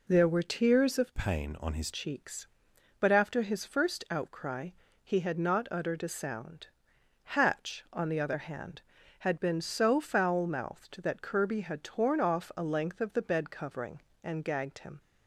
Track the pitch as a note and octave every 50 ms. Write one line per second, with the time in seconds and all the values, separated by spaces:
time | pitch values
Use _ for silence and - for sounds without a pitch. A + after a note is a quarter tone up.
0 | _ - F3+ F3 F3 E3 E3 F3 E3+ - - - A#3 A#3 A#3+ B3+ C#4 C4+ - C4
1 | B3 - _ - - G#2 F2 D#2 D2 D2 D2+ - - E2 D2+ D#2 D#2 - - -
2 | - D#3 C#3+ - _ - - - - _ _ _ _ _ _ _ _ _ _ _
3 | - F#3+ G3+ G3+ G#3 - - B3 A3 G3 G#3+ F#3+ - - - C#4+ D4+ F4+ - -
4 | - _ E3+ D#3 - - - - - C#3+ B2+ B2+ C#3 F3+ - - _ _ _ _
5 | _ - G#3+ F#3 E3 F3+ E3 E3 E3+ F3 F3+ G#3+ B3 - - F3 D#3+ E3 E3 E3
6 | - E3 - - - C#3+ A#2+ A2 B2+ E3 E3 D#3 - - _ _ _ _ _ _
7 | _ _ _ _ _ - - D4 C4+ F3 - - _ - - - - _ - -
8 | E3+ D#3+ D#3+ D#3 D3 C#3+ C#3 D3 - - D3 C#3 - - E3+ - _ _ _ _
9 | - - _ _ - F#3+ F3 - - F3 E3 E3 E3 - - - A3+ A3 B3+ D4+
10 | D4+ - - G#3 F#3 F3+ F3+ F3+ F3 F3 D#3 C3 A2+ - - - - - - -
11 | E3+ F3 - - - - - G3 G3+ F#3+ A3 G#3+ F3+ D#3+ D#3 D3 - - - -
12 | A3 B3+ D4+ D#4 A3+ F3 E3 E3+ - - - - E3+ D#3 D3+ D#3 D#3 F3 - -
13 | A3+ G#3 _ A#3+ - - F3 D#3+ D#3 - - - D#3+ C#3 - C3+ A#2+ G2 - D3+
14 | _ _ _ _ - E3+ E3 D#3+ D3+ - D3+ C3+ C3+ C#3 _ - - C#3 C#3+ D3
15 | _ _ _ _ _